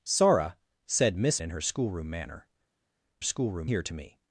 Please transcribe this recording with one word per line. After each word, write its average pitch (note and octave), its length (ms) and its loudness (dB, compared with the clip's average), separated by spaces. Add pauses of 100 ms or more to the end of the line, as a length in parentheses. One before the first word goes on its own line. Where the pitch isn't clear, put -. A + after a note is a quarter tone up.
"Sara," G#2+ 540 4 (300)
said A2 280 2
Miss A#2+ 280 0
In E2 100 -6
her D#2+ 100 -6
schoolroom F2 500 -4
manner, - 380 -10 (720)
"schoolroom G2 500 -4
here G2 180 -2
to - 100 -8
me." D2+ 240 -12 (140)